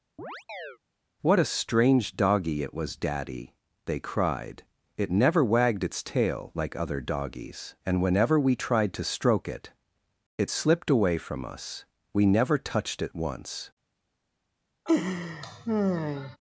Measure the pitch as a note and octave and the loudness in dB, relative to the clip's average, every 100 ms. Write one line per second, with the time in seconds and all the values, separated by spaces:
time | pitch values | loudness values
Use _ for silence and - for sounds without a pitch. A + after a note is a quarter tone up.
0 | _ - G#4+ E5 - - C#3+ B2+ _ _ | _ -16 -16 -16 -14 -12 -12 -14 _ _
1 | _ _ D3+ G3 D3+ - - A2+ B2 C3 | _ _ 4 6 4 -2 2 6 6 6
2 | G#2 - G2 G2+ E2 D2 C#2 D2+ D2+ - | 2 0 2 4 2 -2 -4 -4 -6 -4
3 | E2 D2 C2+ B1 B1 _ _ _ - D2+ | -4 -4 -6 -10 -12 _ _ _ -6 -6
4 | - - F2 B1+ A1 A1 _ _ _ - | -4 0 0 -2 -8 -14 _ _ _ -6
5 | F#2 F#2 C3 E3+ A#2 A#2 B2 G2+ F2+ - | 0 4 4 4 2 4 2 0 -4 -6
6 | - C3+ G#2 A#1+ G1+ D#2+ D#2+ - D#2+ C#2+ | -4 0 0 -2 -6 -6 -6 -4 -4 -4
7 | C2 D2 C#2 B1 A1 - - - - F#2 | -2 -4 -4 -8 -12 -12 -16 -10 -2 2
8 | F2+ F#2 A#2+ D#3 C3+ B2+ - A#2 G#2 - | 4 4 4 4 2 0 0 0 0 -2
9 | E2+ - B2+ G#2+ - B1 - _ _ _ | -6 0 2 2 -2 -12 -14 _ _ _
10 | _ _ _ - G2+ - D3 E3 - C3 | _ _ _ -6 -4 0 2 2 2 2
11 | F#2+ E2 - C2+ A1+ G1+ - - - _ | 4 0 -4 -8 -8 -12 -14 -16 -18 _
12 | _ G2+ G2+ G2+ B2 C#3+ - A2 - - | _ 2 4 4 2 0 0 -4 -4 -6
13 | D2 E2 D#2+ A#1+ - - - _ _ _ | -6 -4 -6 -6 -12 -14 -14 _ _ _
14 | _ _ _ _ _ _ _ _ - D#4 | _ _ _ _ _ _ _ _ 0 0
15 | F3+ F3+ E3+ D#3+ - - A3+ G#3+ G3 E3+ | 2 -6 -8 -12 -14 -10 -4 0 2 0
16 | D#3 C#3 C3+ - _ | -2 -6 -8 -16 _